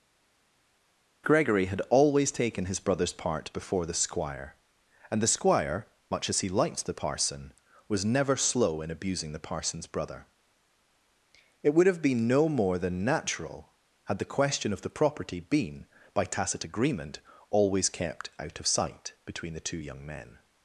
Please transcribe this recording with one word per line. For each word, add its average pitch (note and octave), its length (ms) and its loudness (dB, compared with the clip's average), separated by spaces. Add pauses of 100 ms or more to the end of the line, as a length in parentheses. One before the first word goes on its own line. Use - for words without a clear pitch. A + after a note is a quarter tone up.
(1200)
Gregory A#2+ 400 4
had F#2+ 240 -2
always C#3+ 420 6
taken A2 360 -2
his F#2 120 -4
brother's F2+ 340 0
part - 420 -6
before F#2 320 -2
the E2+ 80 -6
Squire; C#2 600 -4 (540)
and A2 120 0
the A2+ 100 2
Squire, G2 540 0 (240)
much - 180 -2
as - 120 0
he F#2+ 100 -4
liked B2+ 340 0
the F2 80 -4
parson, C#2 640 -4 (340)
was G2 160 0
never C3 320 2
slow F2 460 2
in D#2+ 80 -6
abusing D#2+ 420 -4
the D#2 60 -10
parson's E2 480 -6
brother. C#2 400 -6 (1400)
It D3 100 6
would F3 140 8
have F3 160 2
been B2 240 4
no C#3 200 6
more G2+ 300 2
than F2+ 280 0
natural F#2 680 -4 (320)
had G2 140 -2
the - 120 -4
question C#3 400 0
of F#2+ 120 -4
the - 80 -6
property F#2 500 -2
been, E2+ 460 -2 (260)
by F#2+ 140 2
tacit - 360 -4
agreement, G2 580 -4 (280)
always G2 400 2
kept - 400 -6 (100)
out - 220 -12
of - 80 -4
sight - 460 -4 (120)
between - 280 -10
the D#2+ 140 -10
two E2+ 120 -6
young C#2+ 300 -12
men. B1+ 320 -14 (260)